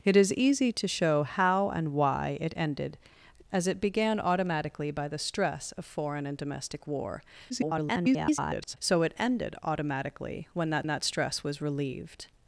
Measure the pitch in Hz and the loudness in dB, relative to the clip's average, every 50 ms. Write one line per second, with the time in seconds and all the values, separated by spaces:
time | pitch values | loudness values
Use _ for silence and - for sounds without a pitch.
0 | _ 196 190 202 196 190 - - 254 269 277 - 262 240 220 - - 185 - - | _ 8 8 8 8 6 4 2 4 4 4 4 2 2 2 0 -4 -4 0 2
1 | 180 160 151 147 147 - - - 185 185 185 190 202 202 - 165 160 151 139 147 | 2 4 4 4 2 0 2 4 4 4 6 4 2 0 0 -2 -2 0 2 4
2 | 147 135 131 - 143 143 143 - - 160 - - 165 151 143 - 143 139 151 - | 4 4 4 2 -2 -2 -2 -2 -4 -4 -2 -2 -2 -2 -2 -4 -4 -6 -8 -12
3 | - - - - - - _ - - - - 185 170 185 185 190 - 202 196 220 | -20 -20 -20 -20 -20 -20 _ -20 -12 -2 -2 0 0 0 0 0 -2 0 2 2
4 | 220 220 220 214 - 180 180 185 185 180 165 151 151 151 - - 147 147 143 151 | 2 2 2 2 2 2 2 2 2 0 0 -2 -2 -4 -6 -4 -4 -4 -2 -4
5 | 143 147 147 147 - - - - 190 151 143 143 - - - - 170 - - - | -4 -4 -6 -6 -6 -4 0 0 0 0 0 -4 -10 -10 -10 -12 -14 -8 -6 -4
6 | 151 147 143 147 143 143 143 139 147 143 139 139 - - - 143 - 147 147 135 | -4 -2 -2 -4 -4 -6 -6 -6 -6 -6 -6 -6 -8 -10 -10 -10 -6 -4 -4 -4
7 | - 101 - 139 - - - - - - 254 - - 156 165 160 156 147 226 214 | -4 -4 -8 -8 -10 -16 -20 -20 -12 -12 -4 -2 -2 0 0 0 0 0 0 2
8 | 175 254 262 - - 302 302 - 143 151 - - - - - - - - 190 170 | 4 4 2 4 2 0 0 0 0 -2 -4 -6 -6 -10 -12 -6 0 2 2 4
9 | 165 160 - - 208 247 254 220 - - - - - 165 156 151 147 147 139 135 | 2 0 0 -2 -2 0 0 -2 -2 -6 -8 -6 -4 -4 -2 -2 -2 -2 -4 -4
10 | 139 135 - - - - - - 160 - _ 175 165 160 156 147 - 156 147 135 | -6 -8 -8 -8 -10 -8 -8 -10 -12 -8 _ -4 -2 0 0 -2 -2 -2 -4 -2
11 | - - - 165 143 131 - - - 147 143 - 151 147 143 139 143 135 127 - | -2 -2 0 0 -2 -2 -2 -4 -4 -4 -4 -2 -2 -2 0 0 -2 -2 -4 -8
12 | - 160 - - - - _ _ _ | -12 -14 -16 -18 -20 -20 _ _ _